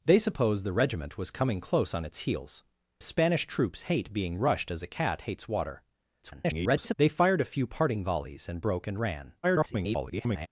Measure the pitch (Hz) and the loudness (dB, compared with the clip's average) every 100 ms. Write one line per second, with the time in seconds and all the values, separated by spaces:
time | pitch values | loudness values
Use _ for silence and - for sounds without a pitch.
0 | - 196 214 - 117 104 98 92 139 90 | 6 6 6 2 2 2 0 2 2 0
1 | 73 - 90 - 131 95 - 165 - 85 | -6 -6 -8 -2 0 0 0 0 2 -2
2 | 78 - - 78 65 - _ _ _ _ | -4 -4 -2 -4 -4 -12 _ _ _ _
3 | - - 165 170 - - 107 - - 160 | -2 2 4 2 0 0 0 0 0 0
4 | - 104 90 87 135 92 - 85 85 - | 0 -2 -2 0 2 0 -2 -6 -6 -2
5 | 147 80 - 92 - 104 73 67 _ _ | -2 -2 -6 -8 -4 -2 -2 -8 _ _
6 | _ _ - - 170 - 113 135 - - | _ _ -18 -6 -4 0 2 2 0 2
7 | 151 - 180 185 131 - 120 - 156 107 | 2 4 4 4 0 -2 -4 0 0 0
8 | 92 85 71 71 - 87 110 98 104 98 | 0 -2 -4 -10 -8 -2 0 -2 -2 -4
9 | 113 73 67 _ 175 180 - 104 92 90 | -4 -4 -10 _ 0 2 0 0 0 -2
10 | 64 - 120 90 76 | -4 -4 -2 -2 -4